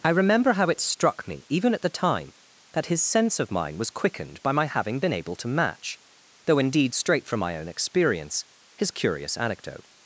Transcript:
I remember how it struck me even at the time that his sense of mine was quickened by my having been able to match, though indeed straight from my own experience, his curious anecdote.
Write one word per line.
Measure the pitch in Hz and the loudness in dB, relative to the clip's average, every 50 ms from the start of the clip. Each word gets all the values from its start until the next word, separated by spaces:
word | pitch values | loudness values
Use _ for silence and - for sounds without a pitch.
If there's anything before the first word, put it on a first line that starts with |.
| - | 4
I | 160 | 4
remember | 170 180 190 196 214 233 247 269 214 | 4 6 6 6 4 4 4 4 4
how | 190 196 170 | 4 4 2
it | 165 - | 2 0
struck | - - - - - 156 - - - | -2 -4 0 2 2 2 2 0 -10
me | - 80 67 - | -10 -10 -10 -6
even | _ 143 180 190 247 220 | _ -2 2 2 2 0
at | - - | 2 -2
the | 175 | -4
time | - - - 175 131 87 71 69 - - - _ _ _ _ _ - | -2 0 0 2 2 0 -2 -8 -18 -20 -20 _ _ _ _ _ -4
that | 160 151 | -4 -2
his | - 170 160 156 | 0 -2 0 0
sense | - - 226 226 226 - - | 0 2 2 2 2 0 -2
of | 131 - | -2 -2
mine | 101 90 80 76 78 | 0 -2 -2 -2 -4
was | 87 113 - | -6 -6 -6
quickened | - - - 196 - - 78 67 76 - | -4 -2 -2 -2 -2 -4 -10 -12 -12 -4
by | - 135 | -2 0
my | 135 147 156 | 0 0 0
having | 143 - 120 98 107 117 135 | 0 -2 -2 -2 -2 -2 -2
been | 190 180 127 | 0 0 -2
able | 87 80 82 90 | -2 -4 -6 -8
to | - - | -6 -4
match, | 120 131 165 160 101 - - - - - - - _ _ _ _ _ _ _ _ | -2 0 0 0 -2 -4 -6 -10 -12 -12 -12 -16 _ _ _ _ _ _ _ _
though | - 156 | 2 2
indeed | 139 135 135 135 156 139 123 - | 4 4 2 4 2 2 2 0
straight | - - - 170 139 - | -2 0 2 0 0 0
from | - 123 110 | -2 -2 -2
my | 90 87 85 | -2 -2 -4
own | 80 80 | -6 -8
experience, | 85 82 - - - - 185 175 143 101 82 76 76 - - - _ _ _ _ _ - | -8 -6 -6 -6 -2 0 2 2 2 2 0 -4 -6 -8 -8 -8 _ _ _ _ _ -4
his | - 208 - | -4 -4 -4
curious | - - - 107 82 71 71 71 - | -2 -2 0 0 0 -2 -6 -8 -4
anecdote. | - 120 113 98 - - 69 65 67 - _ _ _ _ | -4 -2 -4 -4 -4 -8 -14 -14 -14 -18 _ _ _ _